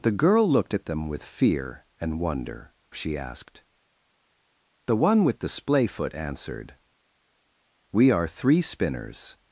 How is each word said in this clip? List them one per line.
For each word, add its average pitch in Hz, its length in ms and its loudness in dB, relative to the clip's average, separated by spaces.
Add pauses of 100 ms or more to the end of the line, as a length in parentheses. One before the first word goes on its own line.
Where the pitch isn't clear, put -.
The 117 80 2
girl 190 380 2
looked 131 240 2
at 101 120 -4
them 78 220 -4
with 76 140 -6
fear 69 640 -2 (140)
and 80 200 -4
wonder?" 64 540 -4 (200)
"She 76 240 -6
asked. 64 440 -14 (1200)
The 113 100 2
one 202 260 4
with 143 180 2
the 87 80 -4
splayfoot 120 680 0
answered. 67 640 -8 (1160)
"We 123 180 6
are 85 180 2
three 147 340 0
spinners. 60 760 -6 (160)